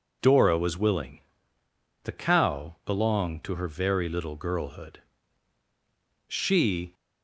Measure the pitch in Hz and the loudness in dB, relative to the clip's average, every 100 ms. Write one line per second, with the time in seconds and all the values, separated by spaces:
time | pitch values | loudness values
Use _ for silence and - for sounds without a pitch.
0 | _ _ 127 139 101 82 87 85 107 90 | _ _ 4 6 6 4 0 0 0 0
1 | 69 69 _ _ _ _ _ _ _ _ | -4 -14 _ _ _ _ _ _ _ _
2 | - - - 175 107 73 78 - - 101 | -12 -6 0 2 2 -2 -10 -12 -4 0
3 | 110 107 87 80 - 87 90 76 95 95 | 2 0 -2 -4 -6 -4 -4 -2 0 0
4 | 85 85 78 76 87 90 73 87 80 - | 0 -4 -4 -6 -4 -4 -4 -10 -16 -18
5 | _ _ _ _ _ _ _ _ _ _ | _ _ _ _ _ _ _ _ _ _
6 | _ _ _ - - 190 120 90 87 _ | _ _ _ -8 0 2 2 0 -6 _
7 | _ _ | _ _